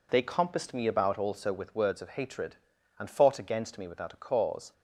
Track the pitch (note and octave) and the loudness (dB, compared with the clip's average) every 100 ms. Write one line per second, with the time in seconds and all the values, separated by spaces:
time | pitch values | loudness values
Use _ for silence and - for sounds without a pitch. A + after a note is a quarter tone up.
0 | _ B2 B2+ - F3+ E3 - B2+ A2+ G#2 | _ 2 2 0 0 -2 -4 0 0 2
1 | G2 G2+ G2+ F#2+ G#2 F#2+ F2+ A2 G#2 F#2+ | 2 2 -2 -2 -4 -4 -6 0 0 0
2 | F2+ - C3 - E2 - _ _ _ _ | -8 -8 -6 -6 -6 -8 _ _ _ _
3 | G2+ - C#3 - G2 A2+ A2 - F2+ E2+ | -10 6 6 6 -4 -4 -4 -10 -12 -8
4 | F2 - - B2 F2 - - _ | -10 -10 0 2 2 -2 -12 _